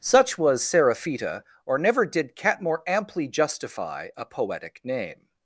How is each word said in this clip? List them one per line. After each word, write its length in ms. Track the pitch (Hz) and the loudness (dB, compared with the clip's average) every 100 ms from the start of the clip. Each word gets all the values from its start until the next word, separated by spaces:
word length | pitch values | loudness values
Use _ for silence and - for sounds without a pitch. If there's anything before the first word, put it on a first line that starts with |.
Such 320 | - 254 262 | 6 6 6
was 280 | - 156 127 | 2 2 2
Seraphita, 800 | - 170 135 113 175 127 101 92 _ _ | 2 4 4 2 -4 -4 -6 -6 _ _
or 140 | - 135 | -4 0
never 300 | 190 247 196 | 2 2 0
did 280 | 170 139 | 0 -2
cat 240 | - 202 202 | -2 -2 0
more 220 | 175 160 - | -2 -4 -2
amply 400 | 196 208 180 135 | -2 -2 -6 -4
justify 800 | 117 151 - 123 - 82 71 85 - | 0 -2 -2 -10 -8 -8 -8 -10 -12
a 80 | |
poetic 560 | 113 - 104 85 82 - | -12 -4 -4 -4 -10 -12
name. 440 | 123 131 90 71 _ _ | -6 -6 -6 -12 _ _